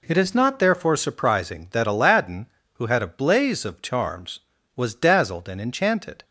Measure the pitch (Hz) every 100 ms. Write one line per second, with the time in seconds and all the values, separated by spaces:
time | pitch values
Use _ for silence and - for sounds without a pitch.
0 | - 165 185 233 269 269 185 180 165 151
1 | - - 127 104 87 82 85 117 110 104
2 | 151 214 95 90 113 _ _ _ 113 123
3 | 95 - 139 226 277 214 104 85 - 123
4 | 98 87 87 - _ _ _ - 123 101
5 | 165 190 113 87 87 92 113 - 202 220
6 | - - -